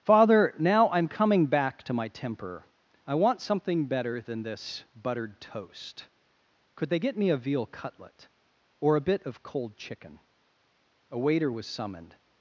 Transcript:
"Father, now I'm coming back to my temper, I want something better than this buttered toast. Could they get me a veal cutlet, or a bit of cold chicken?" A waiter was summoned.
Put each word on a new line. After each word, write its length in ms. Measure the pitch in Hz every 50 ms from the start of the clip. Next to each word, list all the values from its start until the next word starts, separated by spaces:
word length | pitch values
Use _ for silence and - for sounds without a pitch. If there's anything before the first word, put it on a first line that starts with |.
| _
"Father, 520 | - 214 214 226 214 226 214 202 143 -
now 320 | - 156 175 202 220 233 202
I'm 180 | 175 175 165
coming 380 | 156 - - 214 214 208 185 160
back 380 | 135 147 143 139 135 - - -
to 100 | - 123
my 140 | 117 113
temper, 580 | 110 _ - - 123 110 - 104 92 90 80 - _ _ _ _ _ _ _ _
I 100 | - 139
want 260 | 156 190 233 247 233
something 460 | - - 208 190 _ - 175 165 147
better 340 | 127 135 127 120 120 117 120
than 220 | 107 - 117 113
this 420 | 110 113 107 - - - - - - _ _
buttered 460 | 113 104 127 123 120 113 107 98 _
toast. 680 | - - - 110 95 85 - - - - - - - _ _ _ _ _ _ _ _ _ _ _ _ _ _
Could 120 | - 165 139
they 120 | 175 165
get 160 | 175 269 -
me 140 | 214 202 185
a 60 | 156
veal 300 | 131 117 135 143 131 113
cutlet, 640 | - - - - 131 _ - 92 - _ _ - _ _ _ _ _ _ _ _ _ _ _
or 140 | 143 151 151
a 60 | 151
bit 260 | 139 185 196 190 -
of 160 | 139 123 -
cold 340 | _ - - 143 123 110 104
chicken?" 440 | _ - - 113 _ - 80 73 76 _ _ _ _ _ _ _ _ _ _ _ _ _ _ _ _ _ _
A 80 | 135 120
waiter 320 | 127 147 156 160 160 139
was 180 | 117 113 104
summoned. 500 | - - - 110 104 92 85 82 85 - _ _ _ _ _